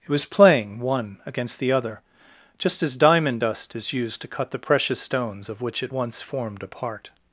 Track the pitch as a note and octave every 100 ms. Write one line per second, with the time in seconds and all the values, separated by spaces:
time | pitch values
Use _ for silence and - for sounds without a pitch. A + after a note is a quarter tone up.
0 | - D3 - - G3 C#3 G#2 G#2+ B2+ C3+
1 | G#2 G2 - B2+ A#2+ - B2+ C3 A#2 G#2+
2 | _ _ - - _ _ F3+ - D#3 B2+
3 | D3+ E3 D3+ A#2 A2+ G#2+ - A#2 - C3
4 | A#2 - - - C3 B2+ - C#3+ - A#2+
5 | - C3 A#2+ G2+ G2+ G#2 A#2+ - B2 C3
6 | A#2+ - - C3+ A2+ G2+ F#2 - A#2+ G#2+
7 | - _ _